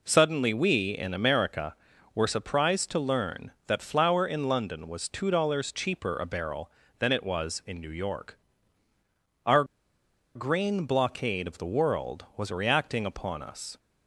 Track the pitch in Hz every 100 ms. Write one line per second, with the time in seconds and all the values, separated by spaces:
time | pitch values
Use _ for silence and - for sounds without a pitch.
0 | - 160 156 156 123 110 190 127 95 -
1 | 95 90 120 139 92 - 78 - _ -
2 | - - 110 110 - 143 156 185 - 165
3 | 135 131 92 - - _ - 107 - 151
4 | 170 175 185 151 135 131 101 82 80 82
5 | - - 196 175 156 143 135 - - 185
6 | 98 73 85 87 80 73 78 _ _ _
7 | 117 131 95 87 80 - - 87 80 80
8 | 98 90 - - _ _ _ _ _ _
9 | _ _ _ _ 117 139 139 _ _ _
10 | _ _ _ 120 127 170 202 202 143 131
11 | 127 - 123 92 87 - 87 120 160 92
12 | 62 65 - - 104 90 107 147 - 120
13 | 101 - 101 78 - - - - _ _